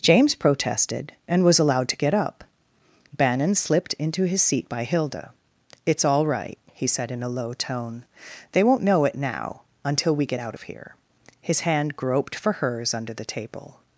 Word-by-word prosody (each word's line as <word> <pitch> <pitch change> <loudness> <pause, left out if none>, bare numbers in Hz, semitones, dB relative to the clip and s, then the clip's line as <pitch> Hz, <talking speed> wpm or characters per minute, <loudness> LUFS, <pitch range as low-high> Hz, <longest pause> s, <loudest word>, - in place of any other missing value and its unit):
James 265 - +7
protested, 145 -3 0
and 175 +2 +3
was 175 -1 +7
allowed 135 -5 +3
to - - 0
get 145 -1 0
up. 205 -2 -1 0.7
Bannon 140 +5 +2
slipped 175 -3 +1
into 160 +5 -2
his 185 +1 +2
seat 135 -8 +2
by 115 -1 -5
Hilda. 155 +1 -3 0.5
"It's 160 -1 +2
all 145 +2 +3
right," 150 - -3 0.2
he 130 - -4
said 125 0 -1
in 120 -1 -7
a 125 - -5
low 125 -1 -5
tone. 120 -2 -6 0.5
"They 185 - +5
won't 255 0 +4
know 190 -6 +4
it 140 - +1
now 135 -3 -6 0.2
until 145 +3 +1
we 145 -1 0
get 125 -1 -4
out 115 -3 -8
of - - -15
here." - - -15 0.4
His 170 -2 0
hand 150 -3 -1
groped 130 +1 -2
for 215 0 -1
hers 120 -7 -2
under 115 0 -7
the - - -10
table. - - -10
145 Hz, 185 wpm, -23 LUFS, 125-170 Hz, 0.7 s, James